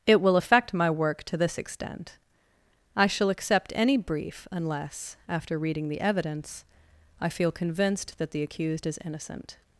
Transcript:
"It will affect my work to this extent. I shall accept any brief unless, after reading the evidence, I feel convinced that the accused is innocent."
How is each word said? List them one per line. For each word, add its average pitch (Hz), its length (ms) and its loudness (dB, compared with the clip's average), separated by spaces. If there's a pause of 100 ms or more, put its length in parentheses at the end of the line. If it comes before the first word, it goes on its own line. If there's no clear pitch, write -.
"It 214 160 8
will 185 160 6
affect 240 380 4
my 170 160 2
work 156 340 0
to - 140 -4
this 165 200 0
extent. - 600 -10 (800)
I 202 120 6
shall 196 220 2
accept - 460 0
any 254 220 4
brief 165 540 -4
unless, 156 680 -6 (100)
after - 300 -2
reading 156 320 -2
the 147 120 -4
evidence, 160 640 -2 (560)
I 170 80 -2
feel 170 240 0
convinced 190 680 -2
that 160 140 -4
the 147 120 -4
accused 160 440 -4
is 156 180 -4
innocent." - 540 -12 (220)